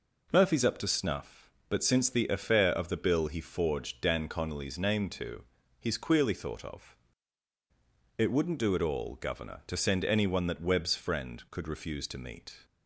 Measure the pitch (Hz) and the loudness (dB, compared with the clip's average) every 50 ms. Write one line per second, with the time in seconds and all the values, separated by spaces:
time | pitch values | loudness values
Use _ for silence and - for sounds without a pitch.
0 | _ _ _ _ _ _ - 180 190 180 165 131 123 113 - - - 98 - - | _ _ _ _ _ _ 6 6 6 6 4 4 4 2 2 2 -4 -2 -2 -2
1 | - 85 71 71 - - - - - _ _ _ _ _ 101 - - - 127 127 | 0 -2 -2 -2 -6 -14 -20 -20 -20 _ _ _ _ _ -2 0 2 4 4 4
2 | 127 - - 120 110 - - 95 - - 110 107 98 90 - - 87 82 92 80 | 2 2 0 0 0 0 -2 -4 2 4 4 6 6 4 4 0 -2 -4 -4 0
3 | - 92 85 82 80 73 76 82 78 - - - 85 80 73 71 64 - - - | 2 2 4 4 2 0 -4 -6 -8 -6 -4 0 0 0 0 -2 -4 -8 -10 -2
4 | - 87 82 80 78 76 - 87 80 80 76 71 69 67 65 87 90 101 107 104 | 0 0 0 0 -2 -4 -4 -4 -4 -2 -4 -6 -6 -8 -6 -2 -2 0 0 0
5 | 101 90 - - - 58 57 - - _ _ _ _ _ _ _ - 117 110 - | -2 -4 -4 -8 -8 -8 -8 -12 -14 _ _ _ _ _ _ _ -4 -4 -4 -4
6 | - - 160 156 139 113 92 - - 71 55 - - - - - - - - _ | 0 2 4 4 4 2 0 -2 -4 -8 -8 -8 -10 -12 -12 -14 -18 -20 -20 _
7 | _ _ _ _ _ _ _ _ _ _ _ _ _ _ _ _ _ _ _ _ | _ _ _ _ _ _ _ _ _ _ _ _ _ _ _ _ _ _ _ _
8 | _ _ _ - 113 101 117 139 165 170 170 - 117 104 92 85 85 78 71 62 | _ _ _ 0 0 2 2 2 0 0 -2 0 2 2 2 2 2 0 0 -2
9 | 57 57 64 - - 69 62 - 62 50 50 - - - 92 - - 107 95 92 | -4 -6 -8 -6 -6 -6 -6 -6 -10 -14 -14 -16 -10 -8 -6 -2 0 2 2 2
10 | - - 110 107 104 95 90 92 87 87 82 - 85 87 90 90 82 - - - | 2 2 2 2 2 2 0 0 0 0 -2 -2 0 2 2 2 2 -2 -4 -2
11 | - - 82 73 65 62 60 58 - _ - 95 80 80 76 - - 80 76 71 | -2 -2 -2 -2 -4 -8 -12 -14 -16 _ -8 -8 -6 -6 -8 -6 -6 -6 -6 -6
12 | 69 - - 67 62 62 57 - - - - - - _ _ _ _ | -6 -8 -10 -10 -10 -10 -12 -14 -16 -18 -20 -20 -20 _ _ _ _